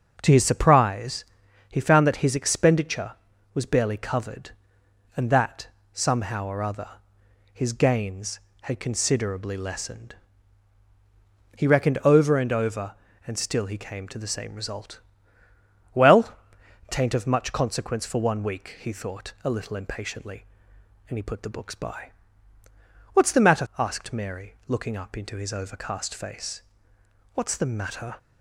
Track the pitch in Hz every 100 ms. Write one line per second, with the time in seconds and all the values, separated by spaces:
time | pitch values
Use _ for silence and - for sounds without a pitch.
0 | _ - - 135 - - - 143 110 101
1 | 117 - - _ _ _ _ 139 - 156
2 | 147 - 139 135 - - 165 165 156 -
3 | 101 - _ _ _ 143 131 131 110 107
4 | - 127 107 110 - - _ _ _ _
5 | _ - 120 135 113 - - _ _ -
6 | - 123 104 110 98 98 104 101 104 -
7 | _ _ _ _ _ - 123 117 135 120
8 | 101 95 104 - _ _ - 123 123 113
9 | - 127 107 95 101 95 95 90 - -
10 | 117 - _ _ _ _ _ _ _ _
11 | _ _ _ _ _ - 143 143 151 131
12 | 143 151 147 143 123 117 110 107 98 -
13 | _ _ - 110 - 123 98 104 - 101
14 | 95 113 107 - 107 104 104 101 - -
15 | _ _ _ _ _ _ _ _ _ -
16 | 131 202 226 - _ - - - - -
17 | 127 123 131 123 - - 123 - - 113
18 | - 123 113 107 104 95 - - 104 101
19 | 101 95 - - 135 113 - 104 95 -
20 | 104 - 101 98 - _ _ - _ _
21 | - 120 101 104 110 - - - - -
22 | - _ _ _ - - - - _ -
23 | - 392 - 269 196 156 135 - 110 -
24 | - 117 98 92 98 _ - 120 123 104
25 | 90 110 98 101 101 104 95 - - 95
26 | - - 101 104 - - _ _ _ _
27 | _ _ _ - - - 139 110 98 -
28 | 117 - _ _